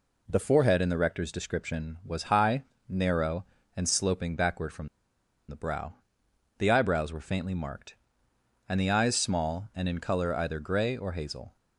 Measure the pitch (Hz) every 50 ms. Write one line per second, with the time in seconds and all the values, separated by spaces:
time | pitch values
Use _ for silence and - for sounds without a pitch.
0 | _ _ _ _ _ - - 98 - - 131 151 135 117 92 87 90 90 87 82
1 | 85 82 - - 87 80 - 87 - - - 80 - - 85 82 80 80 80 85
2 | 95 - 85 82 - - 104 104 107 110 120 135 135 _ _ _ _ - 95 92
3 | 92 90 87 85 80 80 82 90 - _ _ _ _ _ _ 92 87 - - -
4 | 98 95 92 - 90 85 82 85 90 87 85 - 85 76 - - 76 73 _ _
5 | _ _ _ _ _ _ _ _ _ - 71 - - 80 73 71 71 76 - _
6 | _ _ _ _ _ _ _ _ _ _ _ _ 98 101 113 131 127 - 87 80
7 | 78 76 80 78 - - 95 95 82 95 92 87 78 71 64 - - - - _
8 | _ _ _ _ _ _ _ _ _ _ _ _ _ - 92 95 95 95 101 107
9 | 113 123 120 - - - 92 85 80 78 82 90 104 - _ 92 92 90 87 85
10 | - - 98 90 87 85 78 71 85 80 78 78 76 90 92 101 110 120 127 -
11 | 98 95 87 85 76 73 - 64 - 80 _ _ _ _ _